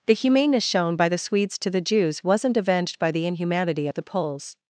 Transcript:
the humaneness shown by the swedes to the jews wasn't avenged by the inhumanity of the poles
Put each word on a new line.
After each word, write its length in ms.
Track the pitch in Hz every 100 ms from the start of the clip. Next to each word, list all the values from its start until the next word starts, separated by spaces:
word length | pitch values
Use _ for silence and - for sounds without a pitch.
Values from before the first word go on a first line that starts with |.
| -
the 60 |
humaneness 500 | 220 262 269 294 254
shown 320 | - 190 170
by 140 | 170 170
the 80 | 175
swedes 420 | - 202 202 -
to 100 | 190
the 120 | 185
jews 440 | 175 214 165 147
wasn't 320 | 180 208 262 233
avenged 420 | 190 180 175 -
by 140 | 165
the 140 | 160 170
inhumanity 600 | 175 175 175 175 151 147
of 100 | 151
the 80 |
poles 540 | - 190 156 139 - - _